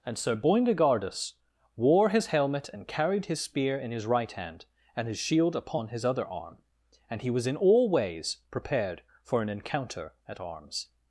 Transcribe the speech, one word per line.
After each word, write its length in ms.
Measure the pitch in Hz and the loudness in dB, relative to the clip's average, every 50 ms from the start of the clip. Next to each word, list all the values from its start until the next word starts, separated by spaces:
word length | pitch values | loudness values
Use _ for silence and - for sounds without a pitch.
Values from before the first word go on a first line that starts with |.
| _ | _
And 120 | 127 117 | -8 -8
Sir 180 | - - 131 117 | -4 -2 -2 -2
Boindegardus 960 | 110 123 151 196 240 247 240 214 165 160 143 127 107 98 90 - - - - _ _ _ _ _ _ _ _ _ | 2 2 4 4 4 4 2 4 4 4 4 4 2 0 -4 -6 -8 -10 -10 _ _ _ _ _ _ _ _ _
wore 340 | - 113 135 160 190 214 214 | 2 4 6 6 6 6 4
his 180 | 202 226 - | 4 2 0
helmet 420 | - - 151 139 139 143 143 - - | 2 0 2 2 2 0 -4 -6 -8
and 180 | - 104 - | -14 -14 -12
carried 380 | - - - 156 175 196 208 185 | -8 -4 -2 0 0 0 -2 -2
his 160 | - 165 - | -2 -4 -4
spear 380 | - - _ 143 135 135 135 139 | -4 -4 _ 0 0 0 0 -2
in 120 | 131 117 | -4 -6
his 140 | 120 117 104 | -6 -6 0
right 260 | 110 120 120 117 - | 2 2 2 2 -2
hand 340 | - - 90 85 82 - - _ _ _ _ _ _ | -8 -10 -10 -10 -10 -14 -20 _ _ _ _ _ _
and 120 | 123 113 | -6 -4
his 100 | 113 107 | -4 -4
shield 380 | - - - 156 160 165 170 170 | -4 -2 2 4 4 4 4 2
upon 340 | 117 - - - 123 107 104 | -2 -6 -4 -4 -4 -4 -4
his 140 | 120 117 107 | -6 -2 0
other 240 | 123 120 123 - | 0 0 0 -4
arm, 300 | - 90 85 82 82 - _ _ _ _ _ _ _ _ _ _ _ | -4 -6 -10 -10 -12 -16 _ _ _ _ _ _ _ _ _ _ _
and 120 | 117 107 | -10 -4
he 80 | - 123 | -2 0
was 180 | 120 123 113 | 0 0 0
in 100 | 127 139 | -2 -2
all 320 | - 196 185 214 240 254 214 | 4 6 6 6 6 6 4
ways 480 | 175 143 107 90 85 82 80 - - _ _ _ | 2 2 2 0 -4 -6 -8 -8 -10 _ _ _
prepared 540 | - - - - 147 123 104 92 85 - _ _ _ _ _ | -8 -8 -4 -2 0 0 0 -2 -4 -8 _ _ _ _ _
for 180 | - 131 117 | -2 -2 0
an 80 | 107 104 | 0 -2
encounter 640 | 104 104 - - - 147 131 - - - 78 - _ _ _ | -4 -6 -6 -4 -4 -4 -4 -6 -10 -10 -10 -12 _ _ _
at 120 | - 107 - | -14 -12 -10
arms. 500 | 92 85 82 78 76 71 - - - _ _ _ _ _ | -10 -10 -10 -12 -14 -12 -12 -12 -12 _ _ _ _ _